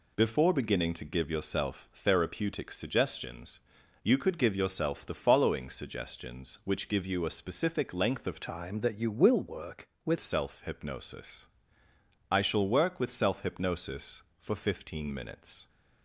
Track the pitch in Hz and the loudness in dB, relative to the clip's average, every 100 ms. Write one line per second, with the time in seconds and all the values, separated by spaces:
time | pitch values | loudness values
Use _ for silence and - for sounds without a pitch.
0 | _ - 110 - 170 156 107 95 85 82 | _ 2 2 6 4 4 2 2 2 -2
1 | 78 90 76 78 - 80 69 - - - | -2 -2 0 -2 0 0 -2 -4 -18 -2
2 | 104 92 82 - 104 - - - 82 110 | 4 4 4 0 -4 -4 -8 -8 0 2
3 | 139 - 62 60 - - _ _ _ _ | 2 -2 -8 -10 -12 -12 _ _ _ _
4 | 101 135 190 165 120 95 95 - 73 71 | 2 4 4 4 2 4 0 2 0 -2
5 | - 85 - 135 123 73 64 - 71 62 | -8 0 4 6 6 0 -4 -10 -8 -8
6 | 60 - 62 62 65 - - 95 - 104 | -8 -10 -10 -10 -10 -10 -2 -2 0 -2
7 | 92 90 80 - - - 165 160 139 90 | 0 0 0 -2 -4 -2 0 0 -2 0
8 | 104 131 - - - 85 87 104 117 104 | 0 0 -4 -6 -10 -8 -6 -2 -2 0
9 | 113 107 196 240 - 78 85 - - _ | -4 6 6 6 -2 -8 -10 -12 -20 _
10 | - 165 - 82 71 - - 78 73 64 | -2 -2 0 0 -2 -6 -8 -6 -6 -6
11 | - - - - - _ _ _ _ _ | -8 -10 -12 -14 -16 _ _ _ _ _
12 | _ _ _ 95 98 107 98 123 180 - | _ _ _ 2 2 2 4 4 2 0
13 | 127 - 104 92 92 - 92 85 - 67 | -4 2 2 2 -4 -2 -2 0 -4 -6
14 | - - _ _ - 104 104 90 - 78 | -8 -10 _ _ -6 -2 -2 -2 -6 -6
15 | 73 67 57 - - - - _ _ _ | -4 -6 -8 -10 -8 -8 -10 _ _ _